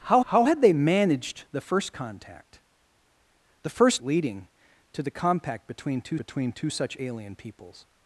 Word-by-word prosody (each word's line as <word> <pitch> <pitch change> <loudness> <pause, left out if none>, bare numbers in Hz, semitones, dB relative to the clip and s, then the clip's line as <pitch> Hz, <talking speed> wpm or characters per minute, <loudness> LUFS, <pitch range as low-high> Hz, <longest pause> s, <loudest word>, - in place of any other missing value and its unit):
How 245 +4 +6
how 230 +4 +5
had 315 0 +3
they - - +8
managed 160 -1 +1
the 140 -2 -6
first 190 +5 -2
contact, 110 - -14 1.0
the 155 - -5
first 245 +6 +4
leading 135 - -3 0.4
to - - -6
the 140 -1 -5
compact 175 -10 -2
between 125 +1 -6
two 160 +7 -6
between 135 -5 -5
two 155 +7 -6
such - - -4
alien 115 -7 -9
peoples? 110 -5 -19
145 Hz, 155 wpm, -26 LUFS, 120-180 Hz, 1.0 s, they